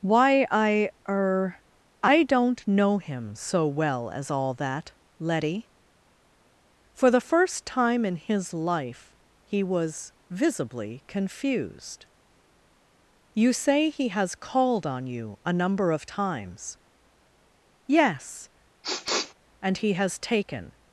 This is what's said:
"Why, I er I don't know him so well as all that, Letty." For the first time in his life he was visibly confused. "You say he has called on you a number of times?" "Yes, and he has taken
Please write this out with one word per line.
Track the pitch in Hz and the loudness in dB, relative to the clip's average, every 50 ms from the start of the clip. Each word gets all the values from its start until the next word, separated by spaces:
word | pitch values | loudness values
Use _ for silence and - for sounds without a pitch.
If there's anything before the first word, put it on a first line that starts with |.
"Why, | - 190 214 240 254 277 269 269 254 - | 2 4 6 6 6 6 6 4 4 4
I | - 214 214 214 208 208 214 - _ _ _ - | 2 2 4 4 4 2 2 0 _ _ _ -2
er | 196 196 196 190 190 190 190 185 180 - _ _ _ _ _ _ _ _ | 0 0 2 2 2 2 0 -2 -4 -10 _ _ _ _ _ _ _ _
I | - 185 - 320 320 | 4 4 6 6 6
don't | - 277 247 247 247 247 - - | 4 4 4 4 2 0 -2 0
know | 214 196 202 202 202 208 196 | 2 2 4 4 4 2 0
him | - - 135 127 117 104 104 | -2 -6 -8 -8 -8 -10 -10
so | - - - - 180 160 | -10 -8 -2 0 2 2
well | 151 139 147 160 151 131 123 120 104 | 2 0 0 0 0 0 -2 -4 -6
as | - 139 139 - | -8 -8 -6 -4
all | 151 135 135 131 127 | -2 -2 -2 -2 -2
that, | - 147 135 131 151 - - _ _ _ _ _ _ | -4 -4 -4 -4 -6 -8 -12 _ _ _ _ _ _
Letty." | 165 165 165 160 156 151 170 214 - _ _ _ _ _ _ _ _ _ _ _ _ _ _ _ _ _ _ _ _ _ _ _ _ _ _ | -4 -2 0 0 0 -2 -4 -6 -8 _ _ _ _ _ _ _ _ _ _ _ _ _ _ _ _ _ _ _ _ _ _ _ _ _ _
For | - - 254 | 4 4 6
the | 233 | 6
first | 247 - - 330 339 370 359 - - _ | 4 2 2 2 2 2 2 0 -10 _
time | - - 262 247 233 240 247 226 | -6 -2 0 2 2 2 0 0
in | 196 180 | -2 -4
his | 156 - - 214 202 180 - | -6 -4 -2 -2 -2 -2 -4
life | - 165 160 175 175 160 135 120 117 - - - _ _ _ _ _ _ | -6 -4 -2 -2 -2 -2 -4 -6 -10 -14 -20 -20 _ _ _ _ _ _
he | _ _ 208 202 | _ _ -2 -2
was | 196 180 185 175 165 160 156 - - - _ _ _ _ | 0 0 0 0 0 -2 -4 -10 -16 -16 _ _ _ _
visibly | 180 185 269 330 240 - 143 113 - 117 104 104 117 131 _ | -4 0 0 0 0 -2 -8 -6 -6 -8 -8 -8 -10 -14 _
confused. | - - 202 196 190 - - - 277 262 196 120 85 - - - - - _ - _ _ _ _ _ _ _ _ _ _ _ _ _ _ _ _ _ _ _ _ _ _ _ _ _ | -8 -4 -4 -4 -4 -6 -4 -2 -2 -2 -2 -4 -6 -10 -14 -16 -18 -18 _ -20 _ _ _ _ _ _ _ _ _ _ _ _ _ _ _ _ _ _ _ _ _ _ _ _ _
"You | _ 220 220 254 233 | _ 2 4 4 2
say | - - 285 277 294 311 320 | 2 2 2 2 4 2 0
he | - - 269 233 | -2 -2 -4 -2
has | 175 208 196 180 - | 0 -2 -2 -2 -4
called | _ - - - 262 254 254 247 202 - | _ -14 -2 0 2 2 2 0 0 -2
on | 151 131 127 131 | -4 -6 -6 -6
you | 127 123 117 113 107 101 _ _ | -8 -8 -8 -8 -10 -12 _ _
a | 175 | -2
number | 175 175 180 185 196 196 196 170 | 0 0 2 0 0 0 2 0
of | 160 151 - | 0 -2 -4
times?" | - - - 202 190 165 120 101 90 87 - - - - _ _ _ _ _ _ _ _ _ _ _ _ _ _ _ _ _ _ _ _ _ _ | -8 -6 -4 -4 -2 -4 -6 -8 -12 -14 -14 -16 -16 -16 _ _ _ _ _ _ _ _ _ _ _ _ _ _ _ _ _ _ _ _ _ _
"Yes, | - 269 330 302 233 156 135 - - - - - _ _ _ _ _ _ _ - - - - - - - - - - - _ _ _ _ _ | 2 4 4 4 4 2 -4 -10 -16 -18 -18 -18 _ _ _ _ _ _ _ -10 -10 -10 -8 -6 -4 -4 -4 -4 -6 -14 _ _ _ _ _
and | - 190 190 - | -2 -2 -2 0
he | - 214 190 | 0 0 0
has | 170 202 180 - - | 0 0 -2 -2 -6
taken | - - 240 208 202 - 151 110 85 - - _ _ _ | -4 -2 0 -2 0 -4 -8 -10 -10 -14 -18 _ _ _